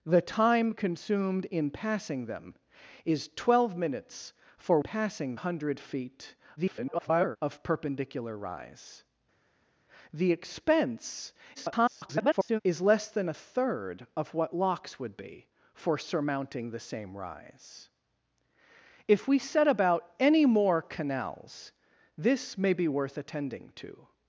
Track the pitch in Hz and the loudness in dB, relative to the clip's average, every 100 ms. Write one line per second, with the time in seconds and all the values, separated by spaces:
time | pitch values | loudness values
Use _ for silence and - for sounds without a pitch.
0 | 156 170 170 - 226 233 226 220 196 170 | 6 4 4 2 4 4 2 0 -2 -2
1 | - 202 190 185 175 170 147 - 220 214 | -2 0 2 0 -2 -2 -2 -2 -4 -4
2 | - 135 113 95 85 - _ - - - | -4 -6 -4 -8 -10 -20 _ -20 -20 -8
3 | - 151 - - - 240 240 175 165 120 | -2 0 -2 -2 4 4 4 0 -2 -4
4 | - - - _ _ _ - 160 - 220 | -8 -18 -18 _ _ _ 2 2 4 -4
5 | 214 - 139 117 180 170 147 139 - 139 | -4 -4 -6 -4 -4 -2 -2 -4 -6 -8
6 | 127 - - _ _ - 180 - 254 - | -8 -12 -20 _ _ -4 -4 -2 -4 -4
7 | - - 175 113 147 - - 160 147 139 | 0 2 2 0 -4 -4 -2 -2 -2 -4
8 | 135 135 117 107 98 80 64 - - - | -4 -6 -6 -8 -8 -8 -12 -18 -20 -20
9 | _ _ _ _ _ _ _ _ _ - | _ _ _ _ _ _ _ _ _ -20
10 | - 151 180 170 - - - 320 165 117 | -18 0 2 2 -2 -4 2 4 2 -4
11 | - - - _ - - 165 220 233 - | -10 -12 -14 _ -20 -10 -4 2 2 0
12 | - 135 214 320 - 220 185 160 190 214 | -6 0 2 0 0 0 0 2 4 4
13 | - 214 180 151 - - 254 139 95 90 | 2 -4 -4 -6 -6 -2 -2 -2 -6 -10
14 | 107 - 147 160 160 170 190 175 - - | -8 -6 -4 -2 -2 0 0 -2 -8 -10
15 | 120 98 98 90 _ _ _ - 175 147 | -10 -8 -14 -16 _ _ _ -6 -2 -2
16 | - 165 147 139 139 131 117 113 - 117 | -2 -2 -2 -4 -4 -8 -8 -10 -8 -10
17 | 101 98 92 78 82 - - - - _ | -10 -10 -10 -12 -18 -20 -20 -20 -20 _
18 | _ _ _ _ _ _ _ - - - | _ _ _ _ _ _ _ -20 -20 -12
19 | - 202 - 277 - 311 302 208 185 170 | 2 2 4 2 4 2 4 4 2 2
20 | - - 269 311 294 214 202 165 - - | -2 0 4 6 6 6 4 2 -2 -6
21 | 147 135 95 - - - - _ _ _ | -2 -2 -4 -8 -16 -20 -20 _ _ _
22 | _ - 180 269 - - 190 175 170 139 | _ -2 0 0 -2 -2 0 2 2 0
23 | 135 151 - 156 139 101 - - - - | -2 -6 -8 -6 -6 -8 -14 -16 -14 -16
24 | - _ | -20 _